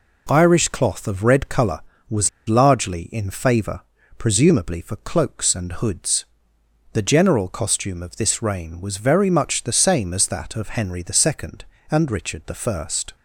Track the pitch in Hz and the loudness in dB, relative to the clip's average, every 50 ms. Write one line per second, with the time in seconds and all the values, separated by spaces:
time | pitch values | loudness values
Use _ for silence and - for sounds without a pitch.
0 | _ _ _ _ _ - 135 151 170 175 175 160 - - - - 135 104 87 - | _ _ _ _ _ 2 4 6 6 6 6 4 2 -2 0 0 0 0 0 -2
1 | - 117 98 92 104 117 131 139 - - - - 123 98 78 - - - _ _ | -6 -6 -4 2 4 4 4 4 2 -2 0 0 0 0 0 -6 -10 -20 _ _
2 | _ _ 110 107 101 - _ _ _ - 110 120 135 143 135 113 - 98 90 85 | _ _ -2 -2 -2 -2 _ _ _ 2 4 6 6 6 6 4 0 -6 -6 -8
3 | 85 - - 113 101 92 - - - 131 123 113 98 - 87 - _ _ _ _ | -10 -8 -6 -6 -6 -6 -8 0 0 2 2 2 0 -2 -8 -10 _ _ _ _
4 | _ _ - - - 117 104 98 147 180 170 110 85 - 87 85 - - 110 - | _ _ -16 -2 -2 0 4 6 6 6 4 4 0 -4 -8 -10 -8 -10 -12 -12
5 | _ - - 175 147 110 _ - - - - 92 90 87 92 - - 113 90 82 | _ -2 0 0 0 0 _ -4 -2 -2 -2 -2 -4 -8 -6 -4 -4 -4 -4 -4
6 | - - - - - _ _ _ _ _ _ _ _ _ _ _ _ - _ 113 | -4 -2 -2 -2 -4 _ _ _ _ _ _ _ _ _ _ _ _ -4 _ -4
7 | 104 - 135 156 190 196 156 110 92 90 - - 113 101 - - - 101 90 85 | 0 2 4 4 4 4 2 2 0 -4 -6 -6 -2 -2 -2 -4 -4 -8 -8 -8
8 | 87 87 - - 113 - - - 117 107 98 92 85 80 82 85 90 101 98 98 | -10 -12 -6 -4 -2 -2 -2 -2 -2 -4 -4 -4 -8 -10 -12 -10 -8 -8 -8 -2
9 | 107 131 151 190 208 190 180 151 127 - - - - 123 - - - 196 185 139 | 0 2 2 4 4 2 2 2 2 0 -4 -6 -4 -2 0 2 2 2 2 0
10 | 98 87 87 92 - - 98 - - - - 113 104 - - 120 110 92 87 90 | -2 -4 -2 -2 -2 -2 -2 -8 -8 -8 -8 -8 -8 -6 -4 -4 -4 -4 -4 -8
11 | 87 - - - - 160 139 - - 80 - - - - _ _ _ - 156 156 | -8 -2 0 2 2 2 0 -4 -10 -14 -14 -16 -20 -20 _ _ _ -2 0 0
12 | 165 139 110 85 - - - 80 - - - - - 123 104 80 73 - - - | 0 0 -2 -6 -6 -8 -12 -12 -12 -12 -12 -6 -4 -4 -4 -4 -6 -6 -6 -8
13 | - - - _ | -8 -8 -14 _